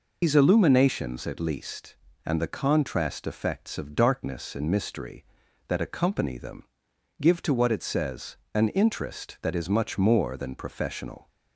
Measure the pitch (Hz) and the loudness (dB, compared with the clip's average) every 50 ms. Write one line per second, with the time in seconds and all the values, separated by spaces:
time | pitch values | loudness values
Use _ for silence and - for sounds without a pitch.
0 | _ _ _ _ 180 156 135 147 139 151 208 233 190 151 131 127 135 135 - - | _ _ _ _ -2 4 6 6 6 8 8 6 8 8 6 6 6 4 2 -2
1 | 71 62 62 - - 82 69 - 85 80 76 - - - - - - - - _ | -6 -6 -6 -6 -6 -6 -4 -2 -2 -2 -2 -4 -6 -12 -14 -14 -16 -20 -20 _
2 | _ - _ _ _ - 82 80 82 - - - - 139 151 156 139 - - 92 | _ -20 _ _ _ -2 -2 -2 -2 -4 -4 -4 0 2 2 2 0 0 -2 -2
3 | 80 71 - - - - - - - 90 73 - _ - - - 73 73 73 - | -2 -2 -4 -6 -8 -8 -8 -4 -4 -4 -4 -4 _ -10 -10 -10 -10 -6 0 2
4 | 117 127 131 _ - 67 65 - - - - 71 73 78 92 104 - - - - | 2 2 2 _ -6 -8 -8 -8 -12 -10 -6 -4 0 2 0 0 0 -4 -10 -10
5 | 65 57 50 58 _ _ _ _ _ _ _ _ _ - 90 82 85 - - - | -10 -10 -12 -16 _ _ _ _ _ _ _ _ _ -4 -2 -2 -2 -6 -2 -2
6 | 170 190 202 - 87 69 64 60 - 58 52 - _ _ _ _ _ _ _ _ | -2 -2 0 -2 -2 -2 -4 -8 -10 -12 -12 -14 _ _ _ _ _ _ _ _
7 | _ _ _ _ 131 160 180 175 - - 139 117 120 123 113 92 - - - 92 | _ _ _ _ 2 2 2 2 0 -2 2 2 2 0 0 -2 -4 -4 -2 -2
8 | 80 69 64 58 - - - _ _ _ _ 107 110 107 - 190 214 226 - - | -2 -2 -6 -8 -12 -16 -18 _ _ _ _ 2 2 2 4 2 2 2 2 -2
9 | - 58 - - - - - _ - 82 82 87 80 82 101 113 110 - - - | -6 -8 -8 -12 -14 -16 -16 _ -4 -2 -2 -2 -2 0 0 0 0 -2 0 2
10 | 95 107 117 104 78 60 64 67 69 65 65 - - 73 - - 80 69 - - | 4 4 4 4 2 0 -4 -6 -6 -8 -8 -8 -10 -12 -6 -6 -6 -6 -6 -8
11 | - 58 - - _ _ _ _ _ _ _ | -10 -12 -12 -14 _ _ _ _ _ _ _